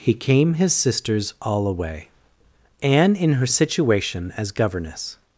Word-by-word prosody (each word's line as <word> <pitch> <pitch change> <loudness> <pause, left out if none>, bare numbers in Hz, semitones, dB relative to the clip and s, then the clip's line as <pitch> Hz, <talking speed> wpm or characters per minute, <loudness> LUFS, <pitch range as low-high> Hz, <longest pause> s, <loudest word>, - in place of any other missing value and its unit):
He 115 - +2
came 145 +5 +2
his 180 0 +2
sisters 110 -4 0
all 105 -2 -2
away. 85 -5 -7 0.7
Anne 155 +9 +4
in 165 -5 +1
her 130 -2 0
situation 115 - 0
as 105 -2 -6
governess. 90 -8 -5
115 Hz, 135 wpm, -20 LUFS, 100-150 Hz, 0.7 s, Anne